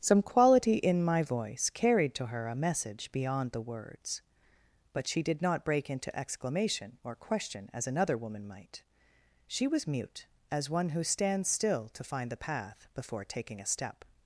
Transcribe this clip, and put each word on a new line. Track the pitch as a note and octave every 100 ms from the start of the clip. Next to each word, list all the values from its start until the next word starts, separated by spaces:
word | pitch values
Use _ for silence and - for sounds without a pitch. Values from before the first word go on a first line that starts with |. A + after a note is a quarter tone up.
Some | - G3+
quality | - B3 B3+ B3+ A3+ G#3+
in | - F3+
my | E3+ E3
voice | D#3 B2 G#2+ A#2+ -
carried | - A#3 A3+ C#3+
to | -
her | A#2+ A#2 A2+
a |
message | A#2+ E3 D#3+ A2 G#2 -
beyond | C3+ C3 C3+ B2+
the | A#2
words. | A#2 A2+ G#2 - - - _ _ _ _ _ _ _
But | C#3+ -
she | E3
did | D#3+ D#3
not | F3+ E3
break | - D3 C#3
into | C3+ - -
exclamation | C#3 - B2+ D#3+ G#3+ - G2+ -
or | B2
question | A#2 - A3 - G#2 G2
as | A#2
another | B2 C#3 G3 A#2
woman | A2+ G#2+ G2+
might. | G2 - - _ _ _ _ _ _
She | _ - C4+
was | D#4
mute, | - C3+ - - - _ _
as | D3 C#3
one | E3+ F3+
who | E3
stands | E3 - G3 G3 F#3
still | - A3 C#3+ A2
to | -
find | C3 C3+ A#2+
the |
path | A#2 - C#3 G2 - -
before | - - A2
taking | G2 B2 - G#2
a | G2
step. | - B2 - - _